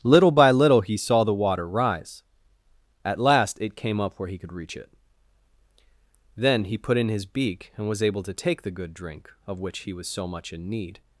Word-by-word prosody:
Little 165 Hz, +8 st, +8 dB
by 145 Hz, -3 st, +9 dB
little 130 Hz, -2 st, +6 dB
he 105 Hz, +2 st, -4 dB
saw 115 Hz, +1 st, +3 dB
the 110 Hz, -1 st, 0 dB
water 95 Hz, -4 st, -1 dB
rise. 110 Hz, -3 st, -3 dB, 0.8 s
At -, -, -3 dB
last, 140 Hz, +3 st, +3 dB
it 110 Hz, -1 st, -6 dB
came 105 Hz, -2 st, -4 dB
up 100 Hz, -2 st, -5 dB
where 95 Hz, -1 st, -7 dB
he 95 Hz, -1 st, -10 dB
could 90 Hz, -1 st, -16 dB
reach 85 Hz, -3 st, -11 dB
it. -, -, -16 dB, 1.5 s
Then 120 Hz, -2 st, +2 dB
he 110 Hz, +3 st, -5 dB
put 120 Hz, +2 st, -1 dB
in 115 Hz, -2 st, 0 dB
his 100 Hz, -3 st, -5 dB
beak 105 Hz, -3 st, -5 dB
and 105 Hz, -, -6 dB
was 110 Hz, 0 st, -4 dB
able 105 Hz, -2 st, 0 dB
to 95 Hz, +1 st, -9 dB
take 175 Hz, -, -3 dB
the 100 Hz, -, -7 dB
good 90 Hz, -2 st, -11 dB
drink 80 Hz, -3 st, -15 dB, 0.2 s
of 100 Hz, -2 st, -10 dB
which 95 Hz, -1 st, -8 dB
he 100 Hz, -, -10 dB
was 90 Hz, -2 st, -11 dB
so 100 Hz, -3 st, -6 dB
much 85 Hz, -2 st, -11 dB
in 85 Hz, +3 st, -12 dB
need. 105 Hz, -5 st, -9 dB
105 Hz, 215 wpm, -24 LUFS, 90-120 Hz, 1.5 s, by